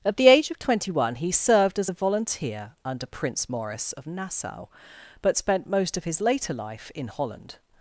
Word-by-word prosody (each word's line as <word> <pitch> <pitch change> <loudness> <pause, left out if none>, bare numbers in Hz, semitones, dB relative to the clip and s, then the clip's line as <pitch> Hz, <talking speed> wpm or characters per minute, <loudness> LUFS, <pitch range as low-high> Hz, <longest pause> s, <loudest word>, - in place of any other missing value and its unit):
At 205 0 -1
the 260 - +7
age 265 +4 +10
of 335 - -8
twenty 230 -10 -1
one 120 -9 0
he 170 +8 -4
served 200 -1 +4
as 195 -1 -1
a - - -2
volunteer 190 - -3
under 130 -1 -7
Prince - - -4
Maurice 110 -3 -5
of 140 +2 -17
Nassau, 190 +3 -7 0.6
but - - +2
spent 195 -3 0
most 195 -3 0
of 180 - -6
his 165 +2 -3
later 240 - 0
life 110 -1 -11
in - - -8
Holland. - - -8
185 Hz, 190 wpm, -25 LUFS, 125-210 Hz, 0.6 s, age